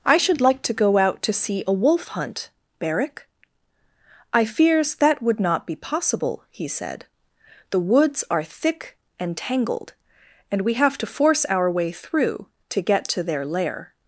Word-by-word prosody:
"I 280 +4 +7
should 350 -4 +2
like 260 +1 +4
to 230 - 0
go 205 -2 +4
out 190 -1 +2
to 215 - +1
see 200 -1 -1
a 195 - +3
wolf 290 - +2
hunt, - - -6 0.3
Beric." 215 - -3 1.1
"I 235 -1 +5
fears 310 +6 +3
that 295 -2 +3
would 230 -2 +1
not 170 -4 0
be 165 - -5
possible," 315 - -2
he - - -8
said; - - -6 0.7
"the 190 - +2
woods 275 - +3
are 165 -2 +1
thick 320 - -4 0.2
and 175 -2 -5
tangled, 250 +2 -3 0.6
and 200 -1 0
we 230 +3 0
have 275 +2 +3
to - - -3
force 305 0 +3
our 180 -2 +1
way 175 -1 -1
through 310 - -2 0.2
to 200 - -1
get 200 +2 +1
to 175 - 0
their 150 -5 -3
lair." 175 +3 -4
220 Hz, 170 wpm, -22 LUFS, 180-285 Hz, 1.1 s, I